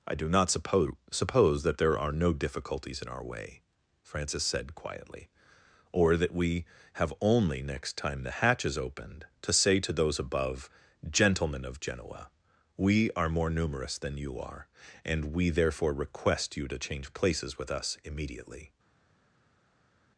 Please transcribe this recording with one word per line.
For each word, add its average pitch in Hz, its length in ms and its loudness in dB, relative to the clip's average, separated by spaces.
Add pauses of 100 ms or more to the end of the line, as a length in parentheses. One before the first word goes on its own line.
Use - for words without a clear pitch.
"I - 80 -4
do 78 120 -4
not 90 220 4
suppose 80 440 2 (180)
suppose 82 520 4
that 78 140 0
there 80 200 4
are 73 140 -2
no 82 220 2
difficulties 69 680 -6
in 60 60 -12
our 62 140 -10
way," 58 380 -12 (420)
Francis 73 400 -4
said 67 300 -4
quietly; - 560 -12 (640)
"or 85 260 6
that 82 160 2
we 85 320 0 (280)
have 85 280 -2
only, 104 400 6
next 67 360 -8
time 71 260 -4
the 62 160 -8
hatch 120 260 2
is 73 140 -2
opened, 65 480 -10 (160)
to - 100 0
say 98 260 6
to 92 140 -2
those 76 240 2
above, 67 540 -4 (360)
'Gentlemen 82 580 2
of 65 140 -10
Genoa, - 520 -10 (460)
we 104 340 4
are 82 180 0
more 80 220 2
numerous 73 480 -2
than 71 180 -6
you 69 220 -6
are, - 280 -12 (380)
and 76 300 -2
we 87 160 4
therefore 80 420 2
request - 640 -2
you 71 100 -4
to 65 120 -8
change 69 340 -8
places 78 460 -2
with 71 100 -8
us - 340 -6
immediately.' 69 680 -10 (1400)